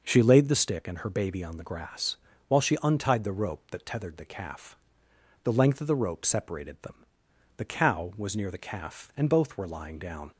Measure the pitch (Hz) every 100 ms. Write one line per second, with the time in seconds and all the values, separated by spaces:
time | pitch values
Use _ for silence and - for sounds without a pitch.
0 | - 127 113 135 143 143 - 87 - 90
1 | 107 95 95 92 82 82 82 85 78 -
2 | - - _ _ _ 139 - 151 151 151
3 | - 120 104 95 104 76 _ - - 117
4 | 95 78 - - 87 - - - _ _
5 | _ _ _ _ - 117 135 139 151 143
6 | 101 82 - 110 - 80 73 - - -
7 | _ _ _ _ _ - 107 - 156 82
8 | 87 107 101 110 98 90 - 101 80 -
9 | - - 143 160 156 - 92 80 80 78
10 | 87 80 73